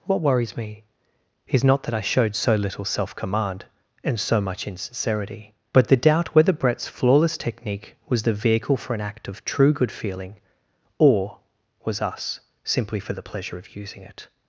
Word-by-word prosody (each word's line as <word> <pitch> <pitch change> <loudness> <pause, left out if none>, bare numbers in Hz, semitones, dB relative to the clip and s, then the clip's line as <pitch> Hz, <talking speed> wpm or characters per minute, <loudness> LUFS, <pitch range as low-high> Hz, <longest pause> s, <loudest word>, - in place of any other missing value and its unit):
What 195 -3 +1
worries 125 -6 +1
me 110 -1 -8 0.6
is 130 - +2
not 135 0 +5
that 120 - -5
I 110 - -1
showed 110 +1 +1
so 110 +1 +3
little 100 -2 -3
self - - -2
command 100 -1 -3 0.4
and 115 - -1
so 105 +1 +2
much 95 -2 -5
insincerity, 105 +1 -5 0.2
but 130 - +7
the 135 - +7
doubt 155 +5 +3
whether 160 +4 +7
Brett's 125 -5 -1
flawless 150 +6 +3
technique 105 -6 -7
was 120 -4 +1
the 115 - +2
vehicle 115 +5 +1
for 120 - -5
an 105 - -4
act 105 +1 -8
of 100 +3 -10
true 140 +2 +4
good 125 -3 0
feeling 95 0 -7 0.6
or 110 -10 +4 0.4
was - - -3
us - - -4 0.2
simply - - -1
for - - -6
the - - -9
pleasure 90 - -8
of 100 +2 -17
using 100 -1 -11
it. - - -17
110 Hz, 180 wpm, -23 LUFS, 105-130 Hz, 0.6 s, but